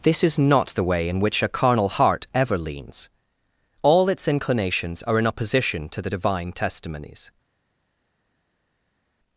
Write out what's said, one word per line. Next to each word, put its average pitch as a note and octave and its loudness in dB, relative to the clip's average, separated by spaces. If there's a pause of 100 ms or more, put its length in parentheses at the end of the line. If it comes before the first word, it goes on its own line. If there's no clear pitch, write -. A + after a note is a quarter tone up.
This D#3+ 4
is F3 2
not C#3 4
the - -2
way E2+ 0
in F2+ -2
which G#2 0
a G#2+ 0
carnal A#2 2
heart G2+ 2
ever B2+ 0
leans; D2+ -8 (760)
all F3+ 6
its - -2
inclinations G#2 -2
are A2+ 0
in A2+ 0
opposition A2 -2
to - -8
the F#2+ -6
divine F#2 -2
testimonies. - -8 (2000)